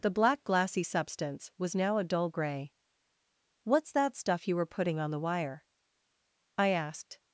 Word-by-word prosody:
The 210 - +2
black 235 +8 +4
glassy 185 -1 +2
substance 160 -4 -3
was 180 0 -3
now 195 +3 +2
a 200 - +1
dull 175 0 +1
grey. 145 -4 -4 0.9
"What's 295 +6 +3
that 280 -2 +2
stuff 175 -3 -1
you 180 - +2
were 170 -1 +1
putting 175 -1 -1
on 155 0 -2
the 150 - -3
wire?" 165 -3 -3 0.9
I 200 0 +5
asked. 160 -4 -3
175 Hz, 165 wpm, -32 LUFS, 160-195 Hz, 0.9 s, I